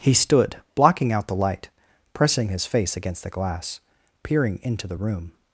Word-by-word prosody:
He 135 -2 +4
stood - - +5 0.2
blocking 145 -3 +5
out 105 -1 -1
the 95 - -4
light, 95 0 -2 0.5
pressing 150 -7 +3
his 95 -1 -2
face 100 -8 -1
against 90 -1 -7
the - - -8
glass, 90 -3 -6 0.4
peering 140 - 0
into 115 -5 -4
the 90 -2 -8
room. 95 -4 -6
100 Hz, 175 wpm, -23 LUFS, 90-125 Hz, 0.5 s, stood